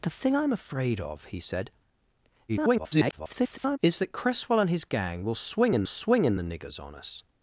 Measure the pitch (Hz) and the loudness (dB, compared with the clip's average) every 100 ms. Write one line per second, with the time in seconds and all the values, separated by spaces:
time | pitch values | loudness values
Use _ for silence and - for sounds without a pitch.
0 | 170 - 262 277 302 240 - 135 127 107 | -4 0 2 2 2 0 -4 -2 0 0
1 | 76 76 - 92 - 90 95 _ _ _ | -2 -8 -10 -8 -2 -2 -4 _ _ _
2 | _ _ _ _ - 220 269 240 - 156 | _ _ _ _ -4 0 4 2 2 2
3 | 131 - 78 - 254 - 269 285 170 - | 2 -2 -14 -2 -2 0 -4 2 2 2
4 | 190 - 247 247 - 226 190 170 - 117 | -4 -2 -2 -2 2 2 4 0 0 -2
5 | 92 87 101 113 - - 240 127 95 - | -2 -2 -4 -2 -4 2 4 4 0 -4
6 | - 247 147 95 87 82 71 76 71 71 | 2 4 4 2 -2 -6 -10 -10 -12 -14
7 | - - _ _ | -12 -14 _ _